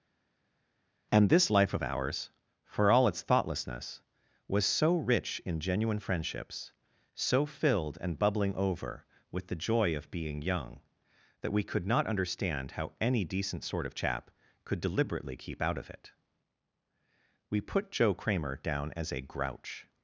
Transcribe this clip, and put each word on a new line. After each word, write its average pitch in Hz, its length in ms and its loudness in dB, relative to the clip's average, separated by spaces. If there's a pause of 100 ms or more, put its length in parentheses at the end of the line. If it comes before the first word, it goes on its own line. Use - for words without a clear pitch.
(1120)
And 104 160 8
this 170 220 4
life 98 240 4
of 78 80 -2
ours, 67 480 -4 (340)
for 104 280 4
all 123 160 6
its - 140 0
thoughtlessness, - 800 -2 (460)
was 101 160 2
so 170 320 2
rich 120 480 0
in 82 160 -2
genuine 104 380 0
friendships, - 760 -6 (440)
so 139 300 0
filled 101 540 0
and 85 180 -2
bubbling 101 360 2
over 85 520 -2 (260)
with 90 160 -4
the 90 80 -2
joy 95 400 2
of 73 160 -8
being 76 300 -4
young, 71 380 -2 (600)
that 92 100 -2
we 104 120 2
could 95 240 -2
not 127 180 2
understand 87 680 -2
how - 280 -6
any 117 240 2
decent 92 400 -4
sort 78 240 -4
of - 80 -10
chap 60 340 -4 (340)
could 92 160 -4
deliberately 90 560 -2
keep - 260 -8
out 82 160 0
of 62 120 -10
it. - 220 -16 (1400)
We 107 100 2
put - 320 -2
Joe 107 220 2
Kramer 78 440 -2
down 73 380 -2
as 80 160 -4
a 67 80 -4
"grouch." 67 680 -6 (160)